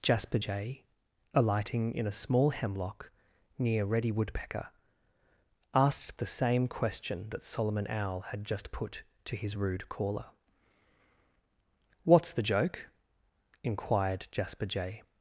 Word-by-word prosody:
Jasper 120 0 +3
Jay, 105 +5 -4 0.5
alighting 115 +2 +2
in 115 - -2
a 100 - -2
small 130 +6 +5
hemlock 100 -8 -5 0.5
near 115 -4 +2
Reddy 115 +2 +1
Woodpecker, 110 -2 -4 1.1
asked 135 +1 +4
the - - -3
same 125 0 +5
question - - -3
that - - -7
Solomon 105 -2 -1
Owl 100 -4 -3
had 100 +2 -8
just 105 -1 -5
put - - -7 0.2
to - - -5
his 105 0 -5
rude 95 -2 -3
caller. 100 0 -4 1.8
"What's 170 0 +9
the 120 - -1
joke?" - - 0 0.7
inquired 95 -2 0
Jasper 105 - -2
Jay. 95 +3 -4
110 Hz, 120 wpm, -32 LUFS, 100-120 Hz, 1.8 s, What's